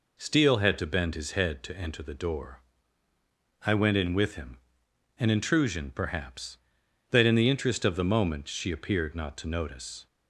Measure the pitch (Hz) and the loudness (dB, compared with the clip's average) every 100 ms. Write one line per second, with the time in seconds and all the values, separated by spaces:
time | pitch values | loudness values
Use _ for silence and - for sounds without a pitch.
0 | _ _ - 151 147 117 101 - 82 92 | _ _ 2 6 6 6 4 2 0 0
1 | 82 78 76 101 87 71 - 92 85 80 | 0 -4 -4 0 0 -2 -10 -8 -8 -8
2 | 78 69 85 78 65 69 _ _ _ _ | -10 -6 -4 -4 -8 -18 _ _ _ _
3 | _ _ _ _ _ _ - 104 104 101 | _ _ _ _ _ _ 0 4 4 2
4 | 87 90 104 - 65 64 _ _ _ _ | 2 0 0 -2 -14 -16 _ _ _ _
5 | _ _ 113 107 - 165 131 85 71 - | _ _ 0 2 2 2 2 -2 -8 -6
6 | 87 82 69 - - - _ _ _ _ | -4 -4 -8 -14 -16 -16 _ _ _ _
7 | _ 127 117 113 117 135 131 - 107 85 | _ 4 6 6 4 2 -2 0 0 0
8 | 90 110 90 73 71 - 98 80 - 95 | 2 2 2 -2 -8 -6 -4 -6 -2 -2
9 | 78 82 76 - 80 85 76 67 - - | -2 -6 -8 -8 -6 -4 -4 -8 -14 -14
10 | - _ | -18 _